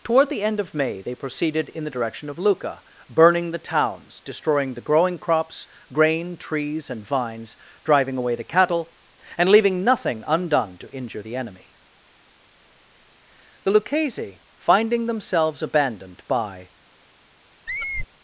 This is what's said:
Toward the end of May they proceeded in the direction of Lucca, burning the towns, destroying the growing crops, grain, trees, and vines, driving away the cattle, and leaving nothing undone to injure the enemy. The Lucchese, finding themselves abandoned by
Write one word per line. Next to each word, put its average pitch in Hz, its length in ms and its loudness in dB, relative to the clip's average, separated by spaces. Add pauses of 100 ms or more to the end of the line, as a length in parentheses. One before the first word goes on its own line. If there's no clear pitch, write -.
Toward 262 260 4
the 240 120 -4
end 214 180 -2
of 185 140 -6
May 123 280 -2
they 123 140 -6
proceeded 147 560 -2
in 160 140 -8
the 151 60 -6
direction 127 400 -6
of 143 100 -10
Lucca, 175 440 0 (280)
burning 170 400 6
the 165 80 -6
towns, 107 640 -4
destroying 139 540 -2
the 120 60 -8
growing 160 380 2
crops, - 480 -2 (260)
grain, 160 440 2
trees, 151 520 -4
and 110 180 -8
vines, 113 500 -4 (260)
driving 135 340 4
away 123 200 0
the 113 80 -10
cattle, 175 480 0 (440)
and 180 120 2
leaving 190 360 6
nothing 151 420 0
undone 143 520 0
to - 120 -14
injure 120 320 -8
the 110 160 -8
enemy. 104 380 -10 (1900)
The 190 80 0
Lucchese, 208 720 0 (160)
finding 226 500 2
themselves 170 560 0
abandoned 117 680 -2
by 101 420 -4 (1500)